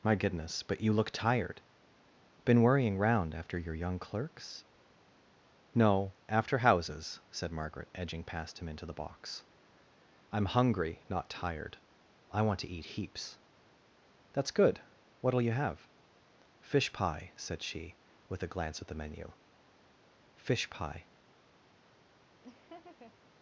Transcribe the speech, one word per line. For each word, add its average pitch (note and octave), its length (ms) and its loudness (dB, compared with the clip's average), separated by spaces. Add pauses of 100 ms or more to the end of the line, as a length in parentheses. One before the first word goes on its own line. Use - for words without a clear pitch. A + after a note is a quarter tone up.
My G#2+ 120 6
goodness, F2+ 480 -2
but - 180 -4
you G#2+ 120 4
look G#2 180 2
tired! A2+ 500 -2 (800)
Been A#2+ 200 8
worrying A#2+ 340 6
round G2 380 4
after E2 240 -6
your E2 160 -4
young F2 240 -2
clerks?" - 680 -8 (1080)
"No, G2 400 4 (120)
after A2 300 0
houses," F2 640 2 (100)
said E2 220 -6
Margaret, D#2+ 420 -8
edging E2 300 -6
past - 340 -10
him F2 100 -8
into D#2+ 200 -10
the E2 120 -10
box. - 440 -12 (880)
"I'm G#2 140 2
hungry, G2 640 0
not F2+ 200 -4
tired; - 500 -8 (520)
I G#2 120 0
want G#2 180 0
to - 100 -10
eat E2+ 240 -10
heaps." - 460 -10 (920)
"That's - 220 -4
good. F#3 280 6 (380)
What'll B2+ 220 2
you A#2 100 2
have?" A2+ 380 -4 (720)
"Fish - 320 0
pie," E2+ 420 -4
said - 260 -8
she, - 360 -10 (320)
with F#2 120 -8
a F2 120 -6
glance D#2+ 280 -4
at - 60 -12
the D#2 80 -10
menu. D#2 380 -10 (1040)
"Fish - 320 -2
pie! - 400 -10 (2250)